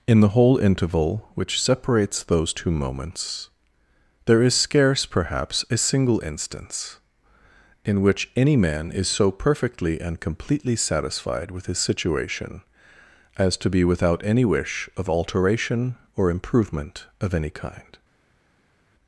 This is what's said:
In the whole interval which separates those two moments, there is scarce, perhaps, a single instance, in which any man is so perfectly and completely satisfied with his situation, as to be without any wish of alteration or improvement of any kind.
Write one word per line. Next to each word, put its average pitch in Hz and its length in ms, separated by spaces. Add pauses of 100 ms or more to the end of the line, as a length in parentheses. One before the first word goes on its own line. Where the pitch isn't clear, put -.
In 113 120
the 107 100
whole 123 280
interval 90 760
which - 260
separates 117 600
those 82 300
two - 200
moments, 69 800 (760)
there 113 160
is 123 140
scarce, 135 500
perhaps, - 640
a 123 60
single 123 480
instance, - 760 (840)
in 101 180
which 98 340
any 143 200
man 80 360
is 95 180
so 101 200
perfectly 95 680
and 85 200
completely 117 580
satisfied 80 720
with 90 140
his 90 140
situation, - 840 (760)
as 95 200
to 95 120
be 90 140
without 87 400
any 117 220
wish 78 500
of 87 140
alteration 107 880 (180)
or 92 140
improvement 85 800 (120)
of 92 140
any 78 160
kind. - 500 (1080)